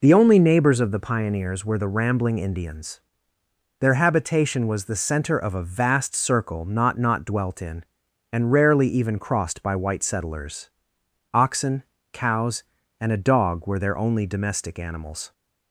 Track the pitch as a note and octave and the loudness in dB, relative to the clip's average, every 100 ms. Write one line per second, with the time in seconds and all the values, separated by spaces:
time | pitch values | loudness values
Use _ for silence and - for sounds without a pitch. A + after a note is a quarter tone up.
0 | C#3 F#3 A#3 G#3 E3 E3 D3 A#2+ A2+ G2+ | 8 8 8 8 8 6 4 2 0 -2
1 | - A2+ G#2+ G2+ F#2 F#2+ G#2 G#2+ G2+ G#2 | -4 -4 -2 -2 -2 -6 -4 -2 -2 -2
2 | A#2 B2 A#2 A2+ F#2+ F#2 E2+ D#2 D2+ - | 0 0 0 -2 -2 -4 -6 -10 -14 -18
3 | _ _ _ _ _ _ _ _ C3+ C3 | _ _ _ _ _ _ _ _ 0 4
4 | E3+ D#3+ - D#3+ D3 C3 A2+ G#2+ - - | 2 2 0 0 0 -2 -2 -4 -4 -6
5 | - D3 D3 D3+ G#2 F#2 F2 F#2 B2 C3+ | -2 -2 -2 -2 -2 -4 -6 -2 0 0
6 | - - - A#2+ - E2 E2 G#2+ A#2+ - | -2 -6 0 0 -2 -8 -4 0 0 0
7 | A#2+ A2 E2+ G2+ F#2+ - E2+ E2 - _ | -2 -2 -2 -4 -4 -6 -10 -10 -14 _
8 | _ _ _ A#2 A#2 C#3 D3+ D3 C3 B2+ | _ _ _ -2 2 4 4 4 2 0
9 | A2+ G#2+ - A#2+ F2 - G2+ F#2+ F#2+ G2 | -2 -4 -2 -2 -2 -4 -4 -2 -2 -4
10 | - G2 E2+ D#2 D2 - - _ _ _ | -4 -4 -6 -8 -10 -14 -18 _ _ _
11 | _ _ _ A#2 B2+ - C#3 C3+ _ _ | _ _ _ 0 0 0 -4 -4 _ _
12 | _ - B2 A2 A#2 A2 _ _ _ _ | _ -4 -2 0 -2 -4 _ _ _ _
13 | A2+ G#2+ F#2+ C3 F#2+ F2 G2 G2 G2 F#2 | -2 0 4 4 4 -2 -4 -2 -2 -2
14 | A2+ A2+ G2 G2 G2+ G2 E2+ D#2+ E2+ E2 | -2 -2 -2 -2 -4 -4 -8 -10 -10 -10
15 | D#2 D#2 - _ _ _ _ | -12 -12 -14 _ _ _ _